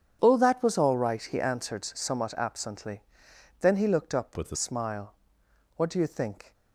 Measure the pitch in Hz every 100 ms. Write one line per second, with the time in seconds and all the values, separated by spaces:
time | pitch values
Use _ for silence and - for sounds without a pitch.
0 | _ _ 220 254 247 254 233 202 143 127
1 | 120 113 - 139 131 123 - 110 - -
2 | - 127 113 - 117 - 113 101 110 101
3 | _ _ - - - _ 180 196 214 170
4 | - 135 - - 78 - - 123 113 104
5 | 101 _ _ _ _ _ _ - 165 185
6 | 156 - 117 98 - _ _